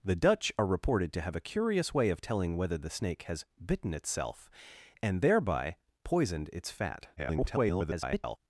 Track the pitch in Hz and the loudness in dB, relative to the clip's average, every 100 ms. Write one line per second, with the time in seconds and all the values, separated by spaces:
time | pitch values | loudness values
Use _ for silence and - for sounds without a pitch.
0 | 95 87 170 214 - - 101 92 - 113 | 0 4 4 4 0 0 2 2 2 0
1 | 85 87 85 85 - 214 226 196 160 147 | 0 -2 -4 -6 -4 -2 0 0 0 2
2 | 110 82 - 107 87 85 92 82 78 - | 2 0 -2 0 0 0 0 -2 -4 -4
3 | 98 80 - 80 - _ 90 190 - 76 | -4 -4 -6 -8 -8 _ -2 -2 -2 -4
4 | - - 62 - - - - - - _ | -4 -4 -6 -8 -20 -20 -20 -20 -20 _
5 | 107 92 143 220 110 69 69 - _ _ | 0 4 4 4 4 0 -2 -8 _ _
6 | - 175 117 82 76 87 - - 95 53 | -2 2 2 0 -4 -8 -10 -6 -6 -6
7 | - - 73 80 - - 110 90 80 87 | -12 -8 -2 0 0 2 2 2 0 -2
8 | 64 - 60 58 | -2 -4 -6 -10